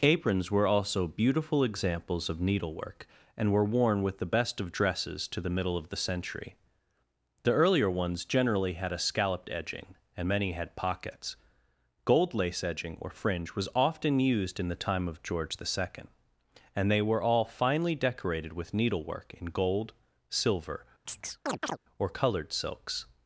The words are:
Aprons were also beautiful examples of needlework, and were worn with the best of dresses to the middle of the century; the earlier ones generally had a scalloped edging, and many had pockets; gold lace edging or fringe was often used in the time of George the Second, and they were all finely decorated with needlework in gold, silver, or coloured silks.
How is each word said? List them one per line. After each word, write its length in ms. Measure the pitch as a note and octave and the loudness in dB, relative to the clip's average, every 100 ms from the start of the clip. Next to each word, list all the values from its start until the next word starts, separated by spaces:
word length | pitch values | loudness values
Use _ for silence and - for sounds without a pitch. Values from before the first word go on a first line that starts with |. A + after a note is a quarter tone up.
Aprons 460 | C#3+ E3+ A#2+ F#2+ F2+ | 6 4 2 2 2
were 160 | G2+ | 4
also 420 | G2+ G#2 G2 G2 F2 | 4 4 2 -2 -2
beautiful 560 | - A#2+ D3 D3+ D3 | 2 2 2 0 0
examples 640 | B2+ G2+ F#2 E2+ - F2 E2 | 0 0 -2 -2 -2 -4 -2
of 140 | E2 | 0
needlework, 640 | F2+ G2+ E2 E2 - - - - _ - | 0 0 -2 -8 -10 -12 -20 -20 _ -2
and 160 | G#2 | 2
were 120 | G2+ | 2
worn 360 | G#2 A#2+ A#2+ G2+ | 4 4 4 4
with 160 | G2 - | 0 -2
the 80 | |
best 340 | F2 A2+ A#2+ - | -2 0 0 -4
of 120 | F2+ | -6
dresses 560 | - G2 - E2+ E2 - | 0 0 0 -6 -6 -6
to 120 | - | -4
the 100 | F2 | -2
middle 280 | F2+ F2+ F2 | 0 0 -2
of 120 | E2 | -4
the 120 | - | -6
century; 540 | - F2+ F2 - - - _ _ _ _ _ _ _ _ | -4 -4 -4 -10 -10 -16 _ _ _ _ _ _ _ _
the 80 | A#2+ | 2
earlier 360 | A#2 F3 F3+ G2+ | 6 6 6 4
ones 380 | F2+ F2 F2 | 2 0 -2
generally 480 | - C3 B2+ G2+ F#2 | 0 2 4 2 0
had 180 | F2 F#2 | -2 -4
a 60 | F2 | -2
scalloped 500 | - - G2+ F2+ - | -2 0 0 -2 -4
edging, 420 | E2 D#2 - - - _ - | -8 -6 -12 -14 -20 _ -4
and 100 | |
many 280 | F2+ G2+ G2 | 0 0 0
had 240 | E2 E2+ - | -4 -8 -4
pockets; 580 | F#2 F2+ - - - - _ _ _ _ _ _ | -4 -4 -10 -10 -12 -14 _ _ _ _ _ _
gold 300 | - C3+ F3+ | 4 4 4
lace 280 | A2 F2+ - | 0 0 0
edging 360 | F2+ D#2+ E2 E2 | -4 -4 -6 -8
or 80 | - | -10
fringe 460 | - A2 F2+ E2+ | -2 0 0 -2
was 140 | - F#2+ | -4 -2
often 440 | B2+ C#3+ - D#3 C#3 | 2 0 0 0 2
used 400 | C3 A#2 F#2 - | 2 2 0 -2
in 100 | F2+ | -4
the 60 | |
time 340 | E2+ - F#2 F2+ | -2 -2 0 -2
of 140 | D#2+ | -6
George 340 | - E2+ D#2 - | -4 -4 -4 -6
the 80 | |
Second, 440 | - - F2+ - - _ _ _ _ - _ | -6 -4 -4 -8 -18 _ _ _ _ -20 _
and 160 | - G2 | 0 2
they 100 | G#2 | 4
were 220 | G#2+ A2 | 4 2
all 220 | G#2 A#2 | 2 2
finely 500 | A2 - B2+ D3+ E3+ | 0 0 0 2 0
decorated 580 | D#3 B2+ A#2+ F#2 D#2+ D#2 | 0 -2 -2 -2 -2 -4
with 220 | E2+ E2+ | -8 -4
needlework 580 | G#2 A#2 F#2 D#2+ - - | 0 2 0 -4 -8 -10
in 140 | - F2 | -10 -6
gold, 480 | E2+ F#2 G2 A2+ _ _ _ _ | 0 2 2 -4 _ _ _ _
silver, 560 | - A#2+ F#2 D#2+ D2 - _ - - - - C#4+ - - - _ _ | 0 0 0 -4 -10 -12 _ -16 -12 -14 -10 -6 -4 -6 -8 _ _
or 100 | F#2+ | -4
coloured 440 | - C3 F#2 D2+ | 0 0 0 -4
silks. 540 | - - - - - - _ | -6 -6 -8 -10 -10 -12 _